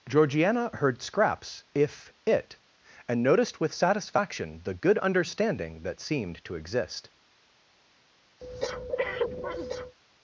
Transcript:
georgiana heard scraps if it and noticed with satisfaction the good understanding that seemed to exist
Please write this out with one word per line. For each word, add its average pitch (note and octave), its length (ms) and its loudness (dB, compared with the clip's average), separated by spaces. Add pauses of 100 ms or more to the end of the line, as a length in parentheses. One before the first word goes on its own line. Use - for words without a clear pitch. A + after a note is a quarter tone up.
georgiana D#3 680 4
heard C3 220 2
scraps - 640 -2 (100)
if - 360 0 (140)
it - 320 0 (480)
and A#2+ 160 0
noticed E3+ 380 4
with D#3+ 140 0
satisfaction F3 880 0
the G2 100 -2
good F#3+ 260 4
understanding E3+ 840 0
that F2 180 -6
seemed G2 460 -4
to F#2 100 -8
exist E2+ 540 -6 (3250)